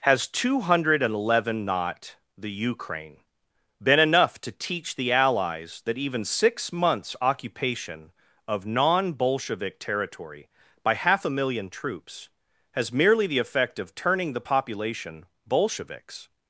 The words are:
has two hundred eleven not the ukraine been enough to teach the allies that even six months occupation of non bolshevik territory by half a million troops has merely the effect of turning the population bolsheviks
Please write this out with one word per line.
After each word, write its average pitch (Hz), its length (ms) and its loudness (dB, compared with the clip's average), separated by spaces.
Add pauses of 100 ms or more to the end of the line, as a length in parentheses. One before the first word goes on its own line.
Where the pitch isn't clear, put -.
has 135 240 4
two 262 360 0
hundred 160 420 4
eleven 110 600 2
not 90 520 -4 (200)
the 104 140 -8
ukraine 98 680 -6 (640)
been 139 160 6
enough 156 440 4
to 113 100 -8
teach - 420 -8
the 123 160 -4
allies 95 760 0
that 139 120 -2
even 127 260 -4
six - 480 0
months 170 480 -2
occupation 120 920 -4 (340)
of 101 180 -4
non 160 500 2
bolshevik 123 680 -2
territory 92 680 -6 (360)
by 110 100 4
half 185 300 2
a 156 60 0
million 131 380 -2
troops - 600 -10 (460)
has 117 180 -2
merely 202 340 4
the 139 140 0
effect 123 400 -2
of 90 160 -8
turning 180 380 0
the 120 120 -6
population 110 800 -4 (240)
bolsheviks - 800 -4 (220)